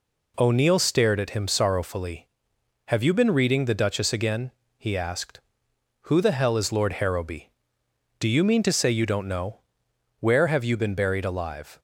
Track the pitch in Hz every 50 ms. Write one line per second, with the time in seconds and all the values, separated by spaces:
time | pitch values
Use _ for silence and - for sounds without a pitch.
0 | _ _ _ _ _ _ _ - 123 120 120 123 139 165 185 185 - - - 135
1 | 117 110 104 98 101 - - 110 101 95 - - 113 98 95 90 87 - - 98
2 | 90 87 85 82 _ _ _ _ _ _ _ _ _ _ _ _ _ - 123 107
3 | 117 156 185 220 247 233 175 139 127 120 131 135 139 120 110 101 110 101 - -
4 | 104 - - 107 113 110 107 113 127 127 _ _ _ _ _ _ - 113 101 92
5 | 87 85 90 - - - _ - _ _ _ _ _ _ _ _ _ _ _ _
6 | _ - 156 170 185 220 156 127 135 120 113 113 101 - 110 107 104 101 92 -
7 | 104 95 90 87 85 80 85 76 - _ _ _ _ _ _ _ _ _ _ _
8 | _ _ _ _ - 113 113 143 180 208 226 233 202 196 160 - - 127 120 113
9 | 113 104 104 101 95 95 92 90 90 104 - _ _ _ _ _ _ _ _ _
10 | _ _ _ _ - 113 117 139 170 147 160 143 117 120 120 107 113 104 98 90
11 | 101 95 95 95 92 95 90 90 85 82 76 73 76 - - _